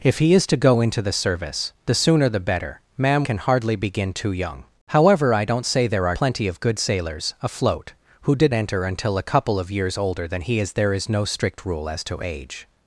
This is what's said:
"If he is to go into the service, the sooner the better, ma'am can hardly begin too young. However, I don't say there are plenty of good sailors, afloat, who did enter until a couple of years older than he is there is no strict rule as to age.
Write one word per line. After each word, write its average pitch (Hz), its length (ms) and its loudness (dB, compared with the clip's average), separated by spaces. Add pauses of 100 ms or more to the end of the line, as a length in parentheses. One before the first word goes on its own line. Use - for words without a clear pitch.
"If 135 160 2
he 160 160 4
is 190 140 4
to 156 100 2
go 123 240 6
into 113 220 0
the 98 80 -2
service, 85 600 -4 (120)
the - 80 0
sooner 151 340 4
the 107 120 0
better, 90 420 -4 (160)
ma'am 139 300 2
can 123 160 -2
hardly 113 380 0
begin 98 360 -2
too 101 200 -4
young. 87 320 -6 (240)
However, 151 480 4
I 104 100 0
don't 120 220 -2
say 123 180 0
there 98 220 0
are 87 80 0
plenty 117 320 0
of 90 140 -4
good 113 180 0
sailors, 82 640 -4
afloat, - 520 -2 (280)
who 143 140 2
did 143 180 4
enter 104 300 -2
until 95 340 -2
a 92 100 -4
couple 113 320 2
of 90 120 -6
years 95 260 -2
older 92 300 -2
than 87 140 -4
he 113 180 -2
is 101 140 -4
there 101 200 2
is 98 160 -4
no 104 160 0
strict - 400 -4
rule 78 240 -4
as 78 140 -8
to - 180 -8
age. 76 460 -10 (180)